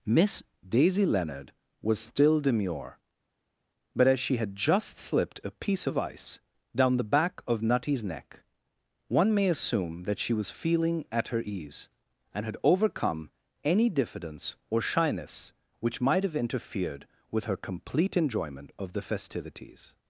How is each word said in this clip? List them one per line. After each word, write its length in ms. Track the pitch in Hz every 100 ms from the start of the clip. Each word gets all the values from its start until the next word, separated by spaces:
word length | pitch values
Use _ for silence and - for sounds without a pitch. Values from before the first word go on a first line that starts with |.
Miss 360 | 107 127 202 - - _ 92
Daisy 380 | 113 170 185
Leonard 460 | 185 104 82 69 69 _ _ _
was 200 | 107 110
still 400 | - - 147 156
demure, 580 | 139 113 95 76 62 - _ _ _ _ _ _ _ _ _ 120
but 100 | 127
as 140 | 131
she 160 | - 120
had 180 | 107
just 460 | 98 - 196 - -
slipped 400 | - 135 87 -
a 80 | -
piece 380 | _ - 196 -
of 100 | 87
ice 440 | 80 - - - _ _ _
down 220 | 120 127 127
the 80 |
back 360 | 110 143 175 - -
of 160 | 113
Nutty's 400 | 110 123 147 135
neck 400 | 104 73 - - _ _ _ _ _ _ _
one 280 | 127 214
may 140 | 208 196
assume 560 | 165 - 110 85 85
that 160 | 92 104
she 120 | -
was 180 | 110 104
feeling 540 | - 165 165 165 170 -
at 180 | 113 -
her 120 | 117
ease 480 | 104 98 73 - - _ _ _ _
and 120 | 104
had 120 | 110 104
overcome 680 | 135 180 208 - 98 80 78 _ _ _
any 240 | 143 190 233
diffidence 680 | 147 117 95 82 76 - - _
or 100 | 113
shyness 720 | - - 165 95 73 - - _ _ _
which 200 | 117 -
might 220 | 127 170
have 140 | 185 151
interfered 720 | 120 127 - 104 85 71 - _ _
with 140 | 110
her 120 | 107 95
complete 600 | - 90 - 135 190 180
enjoyment 540 | 151 110 78 67 71 -
of 140 | 92
the 100 | 98
festivities. 920 | - 101 - 90 76 - 58 52 - _